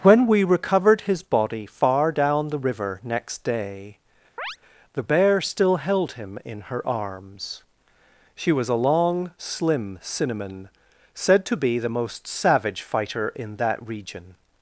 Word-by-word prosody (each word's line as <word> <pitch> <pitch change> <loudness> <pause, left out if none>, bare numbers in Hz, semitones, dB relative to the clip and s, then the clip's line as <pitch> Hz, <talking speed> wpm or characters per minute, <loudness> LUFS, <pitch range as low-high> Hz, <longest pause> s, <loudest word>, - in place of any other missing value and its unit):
When 215 +6 +10
we 215 -4 +5
recovered 195 +4 +4
his 195 -4 -1
body 110 - -1
far 140 +9 +2
down 145 0 +1
the 150 - -3
river 105 -8 -4
next 120 -1 -5
day, 100 -3 -5 1.0
the - - -3
bear 195 +6 +4
still 185 -1 +2
held 180 +2 -1
him 105 -4 -12
in 105 -2 -11
her 125 +2 -7
arms. 100 -5 -6 0.7
She - - -1
was 130 -7 +1
a 125 - +1
long, 170 +8 +2
slim 120 - -2
cinnamon, 100 - -5 0.4
said 190 +1 +4
to 240 - 0
be 120 - 0
the 120 0 -3
most 120 0 -5
savage - - +2
fighter - - -3
in 105 -2 -10
that 120 0 -2
region. 95 -4 -11
125 Hz, 145 wpm, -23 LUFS, 105-175 Hz, 1.0 s, When